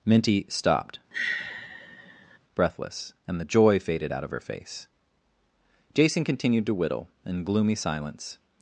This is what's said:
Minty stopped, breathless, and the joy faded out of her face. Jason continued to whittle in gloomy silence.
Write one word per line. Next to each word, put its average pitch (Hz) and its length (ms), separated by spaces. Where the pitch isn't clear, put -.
Minty 110 460
stopped, - 480
breathless, - 600
and 87 140
the 82 60
joy 107 340
faded 78 340
out 67 120
of 71 80
her 62 80
face. - 480
Jason 156 300
continued 120 420
to 110 80
whittle 80 360
in 90 180
gloomy 104 320
silence. 76 640